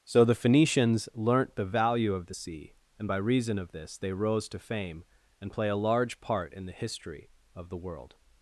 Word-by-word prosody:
So 120 Hz, -1 st, +7 dB
the 120 Hz, 0 st, +4 dB
Phoenicians 120 Hz, -2 st, +5 dB
learnt 120 Hz, +3 st, +1 dB
the 105 Hz, -, -3 dB
value 110 Hz, +1 st, +1 dB
of 95 Hz, -2 st, -6 dB
the 95 Hz, +2 st, -12 dB
sea, 80 Hz, -5 st, -11 dB, 0.2 s
and 105 Hz, -, -7 dB
by 95 Hz, -1 st, -1 dB
reason 115 Hz, 0 st, +1 dB
of 90 Hz, -3 st, -9 dB
this, 80 Hz, -1 st, -12 dB
they 95 Hz, -1 st, -5 dB
rose 110 Hz, +2 st, -1 dB
to -, -, -11 dB
fame 90 Hz, -7 st, -7 dB, 0.4 s
and 100 Hz, -, -10 dB
play 110 Hz, -2 st, -2 dB
a 100 Hz, -, 0 dB
large 115 Hz, +3 st, 0 dB
part -, -, -4 dB
in 95 Hz, -1 st, -12 dB
the 90 Hz, -, -12 dB
history 115 Hz, +4 st, -10 dB, 0.2 s
of 85 Hz, -1 st, -15 dB
the 90 Hz, -, -8 dB
world. 85 Hz, -2 st, -12 dB
105 Hz, 205 wpm, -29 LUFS, 95-115 Hz, 0.4 s, So